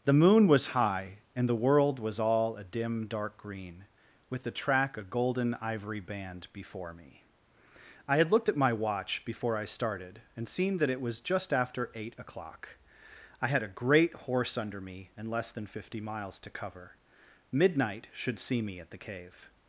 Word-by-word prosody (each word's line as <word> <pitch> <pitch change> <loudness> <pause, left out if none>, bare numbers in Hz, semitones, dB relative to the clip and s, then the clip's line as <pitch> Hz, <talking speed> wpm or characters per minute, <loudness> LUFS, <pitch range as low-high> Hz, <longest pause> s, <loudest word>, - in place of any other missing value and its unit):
The 140 - +4
moon 195 +8 +9
was 145 -5 +5
high 95 -5 0 0.2
and 125 0 +1
the 120 - +2
world 140 +3 +4
was 110 0 -4
all 115 0 +2
a 105 - -12
dim 115 +3 -4
dark 105 -1 -5
green, 95 -2 -13 0.5
with 130 0 -5
the 120 - -5
track 135 -2 +1
a 105 - -7
golden 120 +3 -1
ivory 110 -1 -5
band 95 -2 -10
before 95 -3 -11
me. 85 -5 -22 0.8
I 140 0 +3
had 165 0 +5
looked 225 +1 +5
at - - +3
my 135 -3 +4
watch 110 -2 -2
before 115 -1 -2
I 105 - -4
started, 100 -2 -5 0.2
and 115 0 -6
seen 185 - 0
that 150 -5 +2
it 130 +1 -2
was 120 -2 -4
just 185 +8 -1
after 125 -1 0
eight 115 +1 -9
o'clock. - - -14 0.6
I - - +2
had - - +2
a 110 - -5
great 145 - +4
horse 125 -1 -2
under 105 -4 -5
me 95 -1 -14
and 110 +1 -8
less 115 0 -2
than 110 -3 -9
fifty 110 +2 -10
miles 105 -3 -7
to - - -11
cover. - - -11 0.6
Midnight 135 - +2
should 120 -6 -4
see 125 -3 0
me 95 -4 -7
at 85 - -17
the - - -13
cave. 90 -4 -14
115 Hz, 185 wpm, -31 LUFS, 100-130 Hz, 0.8 s, moon